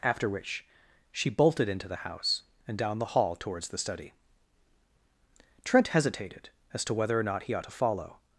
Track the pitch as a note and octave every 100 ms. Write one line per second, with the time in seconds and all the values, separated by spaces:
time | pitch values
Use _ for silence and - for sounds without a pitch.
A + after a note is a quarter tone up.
0 | B2+ A#2+ A2 G2 - - - - - _
1 | _ - C3+ G#2+ D#3 D#3 G#2+ F#2+ F#2 F2+
2 | F2+ F2 - - _ _ - G#2+ G#2+ G#2+
3 | A#2 C3 G2 F2 - F2 - G2 - E2+
4 | D2 _ _ _ _ _ _ _ _ _
5 | _ _ _ _ - _ - B3+ - E3
6 | C#3 - F#2+ - - _ _ A#2 - A2
7 | A2 A2+ G#2+ G2 - G2+ - - A#2+ G2
8 | D#2 - _